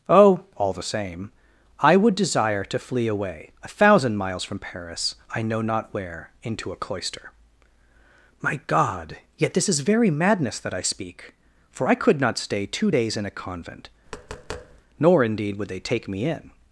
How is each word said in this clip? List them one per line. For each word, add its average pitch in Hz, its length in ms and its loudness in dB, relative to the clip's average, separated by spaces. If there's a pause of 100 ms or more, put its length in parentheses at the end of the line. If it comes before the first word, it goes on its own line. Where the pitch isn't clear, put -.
Oh, 190 360 8 (120)
all 98 160 0
the 87 80 -8
same 95 480 -8 (500)
I 151 160 6
would 196 200 4
desire 110 480 0
to 127 160 -6
flee 123 260 -2
away, 101 460 -4 (100)
a - 60 -16
thousand 160 500 4
miles 95 260 -4
from 101 140 -8
Paris, - 580 -8 (160)
I 120 100 -4
know 110 200 -2
not 110 320 -2
where, 85 380 -10 (100)
into 107 300 -8
a 85 60 -10
cloister. - 560 -10 (1080)
My 151 260 -4
God! 92 500 -2 (180)
yet 147 200 -2
this 185 120 2
is 147 140 0
very 214 280 2
madness 160 500 0
that 98 140 -6
I 92 100 -6
speak, - 500 -8 (360)
for 143 200 -2
I 220 80 2
could 185 260 2
not 123 160 2
stay 101 300 -4
two - 240 -2
days 117 280 0
in 107 80 -4
a 98 60 -6
convent; - 600 -12 (1080)
nor 156 240 6
indeed 104 360 -2
would 98 100 -6
they 92 100 -10
take 113 300 -4
me 98 160 -4
in." 156 240 -6 (240)